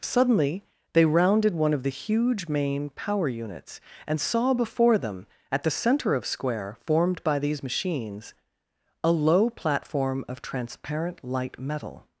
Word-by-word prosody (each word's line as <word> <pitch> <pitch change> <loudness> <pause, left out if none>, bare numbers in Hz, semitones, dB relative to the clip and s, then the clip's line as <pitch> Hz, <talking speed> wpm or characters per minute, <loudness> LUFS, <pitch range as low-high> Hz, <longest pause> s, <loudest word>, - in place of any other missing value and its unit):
Suddenly 205 - +2 0.3
they 165 0 +7
rounded 185 +7 +4
one 155 -2 +2
of 140 -4 -1
the 135 - 0
huge 215 - -1
main 145 -1 -1
power 195 +4 -2
units, 115 -8 -8 0.3
and 155 0 -1
saw 235 - +2
before 235 -1 +4
them, 105 - -7 0.2
at 135 +2 0
the 160 - +2
center 245 - +2
of 130 - -3
square 110 -5 -3
formed 170 +2 +1
by 150 -2 +2
these 145 0 -2
machines, 125 - -4 0.7
a 165 - +4
low 170 +7 +4
platform 140 - -2
of 125 +1 -9
transparent 150 +7 -6
light 130 0 -4
metal. 150 +3 -7
150 Hz, 150 wpm, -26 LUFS, 135-185 Hz, 0.7 s, they